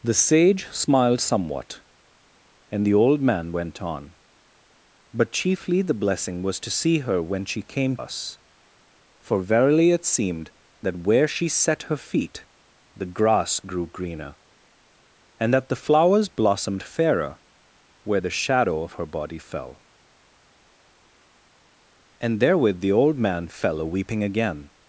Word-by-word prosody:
The 115 -1 0
Sage 175 - +5
smiled 125 -3 +3
somewhat, 75 - -3 0.9
and 105 0 -1
the 105 - +3
old 135 +8 +5
man 100 -11 0
went 85 +1 -7
on: 75 -5 -9 1.0
"But - - 0
chiefly 185 0 0
the 150 - -3
blessing 90 -2 -2
was 95 0 -3
to - - -6
see 165 -4 +1
her 90 -7 0
when 95 +4 -5
she 105 +1 -7
came 130 -1 0
us: - - -8 0.8
for 95 - -2
verily 135 - +5
it 170 0 +1
seemed 85 -5 -1 0.3
that 90 0 -5
where 150 +8 +5
she 170 +3 -2
set 155 +1 +1
her 155 - -1
feet - - -5 0.5
the 95 - -8
grass 110 +5 +2
grew 90 -3 -7
greener, 80 -5 -10 1.0
and 115 +2 +1
that 130 0 +2
the 130 -1 -4
flowers 180 +7 +4
blossomed 100 -2 -1
fairer 165 -1 -1 0.6
where - - 0
the - - -4
shadow 80 +1 +1
of 85 - -13
her 85 - -5
body 75 +1 -8
fell." - - -12 2.4
And 115 -3 -2
therewith 105 - +3
the 100 0 +1
old 145 +7 +4
man 90 -7 -2
fell 80 -1 -3
a 80 - -4
weeping 95 +5 -4
again. 100 -9 -3
105 Hz, 140 wpm, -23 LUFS, 90-140 Hz, 2.4 s, Sage